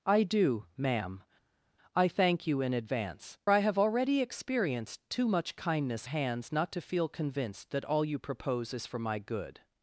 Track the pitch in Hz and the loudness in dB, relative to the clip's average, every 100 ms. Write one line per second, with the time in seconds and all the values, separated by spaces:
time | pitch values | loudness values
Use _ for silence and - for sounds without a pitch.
0 | - 214 196 214 170 113 - - 135 117 | 4 4 4 4 4 2 -4 -4 0 0
1 | 92 95 _ _ _ _ _ _ _ - | -2 -8 _ _ _ _ _ _ _ 2
2 | 180 - 180 175 - 139 131 123 113 127 | 2 4 4 4 0 0 2 0 0 -2
3 | 98 73 - - - 202 208 196 214 233 | -2 -6 -16 -6 2 4 4 2 2 2
4 | 262 277 247 - - 254 175 123 110 - | 0 0 0 -6 -4 0 0 -2 -6 -12
5 | _ - 247 185 - - 175 160 139 113 | _ -2 2 2 -2 -6 -2 0 0 -4
6 | - 151 135 120 - 151 175 175 - 175 | -4 -2 -2 -2 -2 -2 -2 -6 -4 -2
7 | 160 - 151 135 117 98 - 139 - 151 | -2 -2 -4 -2 -4 -6 -6 -4 0 0
8 | 156 143 - 131 143 123 117 123 - 120 | 0 -4 -6 -6 -2 -2 -2 -8 -6 -6
9 | 113 107 101 110 76 69 _ _ | -4 -4 -4 -6 -6 -14 _ _